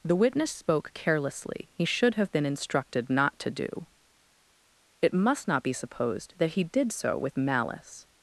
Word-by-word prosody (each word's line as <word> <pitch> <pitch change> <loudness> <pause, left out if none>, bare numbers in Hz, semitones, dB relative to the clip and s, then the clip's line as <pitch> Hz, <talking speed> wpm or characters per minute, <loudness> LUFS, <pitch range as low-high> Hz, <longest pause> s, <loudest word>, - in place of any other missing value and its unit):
The 175 0 +3
witness 265 - +3
spoke 155 -3 -1
carelessly, 160 - -2
he 170 - -1
should 240 +7 +4
have 205 -3 +1
been 150 -2 +1
instructed 135 -3 -2
not 135 +2 +3
to - - -3
do. - - -7 1.1
It - - +4
must 235 +10 +2
not - - +2
be 130 - -1
supposed 120 -1 -5
that 165 -2 +2
he 190 +3 +1
did 235 +8 0
so - - -1
with 135 0 -4
malice. 135 -3 -2
160 Hz, 170 wpm, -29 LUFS, 135-215 Hz, 1.1 s, should